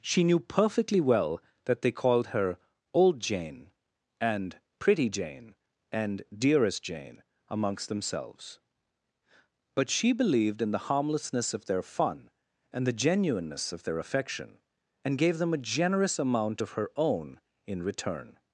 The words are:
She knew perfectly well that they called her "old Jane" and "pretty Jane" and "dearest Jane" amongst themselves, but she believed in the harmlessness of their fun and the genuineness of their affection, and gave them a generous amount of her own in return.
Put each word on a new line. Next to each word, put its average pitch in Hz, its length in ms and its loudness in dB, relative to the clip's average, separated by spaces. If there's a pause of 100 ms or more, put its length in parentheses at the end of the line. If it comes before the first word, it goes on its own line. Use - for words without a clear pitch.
She - 220 2
knew 170 160 6
perfectly 208 600 2
well 101 400 2 (260)
that 123 180 0
they 127 80 2
called 120 360 2
her 95 300 -2 (340)
"old 170 280 4
Jane" 95 500 -6 (500)
and 104 380 -2 (220)
"pretty 170 300 4
Jane" 98 440 -8 (380)
and 104 320 -4 (120)
"dearest 123 460 2
Jane" 78 400 -12 (280)
amongst 101 380 -4
themselves, 85 720 -8 (1160)
but 135 160 0
she 233 200 2
believed 120 500 2
in 107 100 0
the 104 180 -4
harmlessness 143 680 -2
of 104 120 -8
their 92 180 0
fun - 480 -4 (400)
and 131 160 -2
the 120 120 -2
genuineness 120 760 0
of 85 100 -12
their 82 160 -2
affection, 80 600 -6 (440)
and 135 140 -2
gave 165 220 2
them 170 120 0
a 143 120 -2
generous 180 560 0
amount 113 420 0
of 104 120 -4
her 107 260 -4
own 95 420 -2 (260)
in 95 160 -6
return. 85 560 -6 (180)